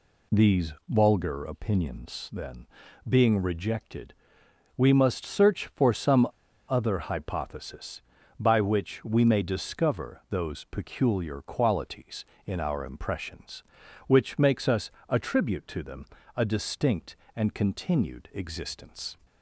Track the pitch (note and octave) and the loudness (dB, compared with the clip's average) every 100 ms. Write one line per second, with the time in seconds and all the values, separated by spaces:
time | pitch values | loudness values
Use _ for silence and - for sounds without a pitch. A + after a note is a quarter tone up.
0 | _ _ _ G#2 G#2+ F#2 D#2+ D2 - A2 | _ _ _ 4 6 4 0 -8 -2 4
1 | G#2+ G2+ E2+ C#2+ D2 D#2 - G2 D2+ A#1+ | 4 4 0 -6 -8 -8 -2 0 -2 -6
2 | - - - G2 C#2+ A#1+ - - - - | -12 -14 -12 -10 -10 -12 -18 -20 -20 -16
3 | - B2+ A#2+ G#2 F#2 F2 G2+ A2 _ C#2+ | 0 4 4 2 0 -2 -4 -6 _ -14
4 | A#1 - _ _ _ _ _ - C3+ C#3 | -14 -20 _ _ _ _ _ 2 4 6
5 | C3 - - - G3+ G3 - _ C3 A2 | 4 2 -10 4 4 4 -12 _ 2 4
6 | - C3 A#2 _ _ _ _ B2+ A2 F#2 | 2 4 4 _ _ _ _ -2 0 -2
7 | - E2+ - E2+ C#2 F2 - - - - | -4 -6 -4 -6 -6 -10 -14 -16 -18 -18
8 | _ _ _ - A2 A2+ G2+ G#2+ F#2+ - | _ _ _ -2 2 2 4 0 -2 -12
9 | - A2+ A#2 G#2+ F#2 F#2 - - D#3+ G2 | 0 4 4 4 0 -4 -6 -2 -2 -2
10 | B1 - _ F#2+ E2+ E2 - - - - | -8 -12 _ -4 -4 -8 -8 -10 -10 0
11 | B2+ G2 E2 C#2+ - - A#2 F#2 C2 - | 0 2 -2 -8 -10 -2 0 0 -4 -12
12 | - - - _ - F2+ D2+ D2 C2+ D#2+ | -16 -18 -18 _ -6 -4 -2 -4 -8 -8
13 | - F#2 - - - - _ _ - - | -6 -6 -8 -16 -18 -20 _ _ -20 -20
14 | - C3 - - C#3+ C3+ - A2 - _ | 4 4 4 0 2 2 0 -2 -4 _
15 | - - - C4 D3 E2+ - F#2 D2 C2+ | -4 -2 0 -2 0 -4 -6 -10 -8 -12
16 | - - - - A2 G#2 - - C#3+ F2+ | -14 -20 -12 -4 -2 -2 -4 -2 -2 -2
17 | - - _ - G#2+ - G2+ - - E3+ | -6 -20 _ -2 -2 0 -2 -2 -2 0
18 | D#2 B1 - - E2 D#2+ D2+ - - - | 0 -6 -12 -10 -8 -8 -10 -12 -16 -14
19 | - - _ _ | -14 -14 _ _